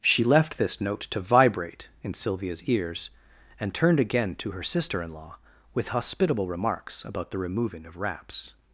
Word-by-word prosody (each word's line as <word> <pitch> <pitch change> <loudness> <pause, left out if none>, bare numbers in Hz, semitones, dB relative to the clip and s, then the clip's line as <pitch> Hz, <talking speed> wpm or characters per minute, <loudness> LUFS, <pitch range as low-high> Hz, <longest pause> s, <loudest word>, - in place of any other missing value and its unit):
She 120 - +6
left 150 +5 +5
this - - 0
note 100 +1 -2
to 110 - -1
vibrate 105 -4 +4
in - - -6
Sylvia's 95 -3 -3
ears 85 - -1 0.5
and 100 -3 -4
turned 165 -2 +5
again 115 -6 +1
to 105 - -6
her 95 -2 -9
sister 160 - 0
in 85 - -9
law 80 0 -15 0.4
with - - -2
hospitable 120 - +1
remarks 90 0 -3
about - - -7
the - - -5
removing 90 -2 -3
of 85 +1 -17
wraps. 100 -4 -4
100 Hz, 170 wpm, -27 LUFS, 90-120 Hz, 0.5 s, She